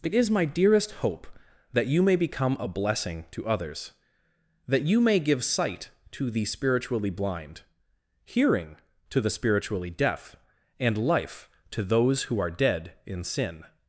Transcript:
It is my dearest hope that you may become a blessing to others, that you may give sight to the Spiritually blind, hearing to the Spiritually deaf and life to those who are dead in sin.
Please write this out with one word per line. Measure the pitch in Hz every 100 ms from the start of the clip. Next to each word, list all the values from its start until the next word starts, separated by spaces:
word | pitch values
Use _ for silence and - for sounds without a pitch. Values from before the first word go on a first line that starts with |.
It | 165
is | 214 226
my | 214
dearest | 160 165 196 214 208 -
hope | 110 82 - - - _ _
that | 120 117
you | 156
may | 190 180
become | 170 - 131 135
a | 101
blessing | 90 104 107 92 82 -
to | - 110
others, | 104 80 76 - _ _ _ _ _ _ _ -
that | 131
you | 151 220
may | 233 202
give | 147 135
sight | - - 151 87 - _ _
to | - 131
the | 110 104
Spiritually | - 135 127 - 120 101
blind, | 90 98 85 76 82 _ _ _ _ _ _
hearing | - 240 277 113 78 78 _ _ _
to | 135
the | 107
Spiritually | - 117 104 - 101 90
deaf | 82 135 82 - - _ _ _ _
and | 123 104 120
life | 151 - - - _ _
to | -
those | 95 113 123 135
who | - 110
are | 87
dead | 82 135 85 82 - -
in | 92
sin. | 87 - 104 80 - _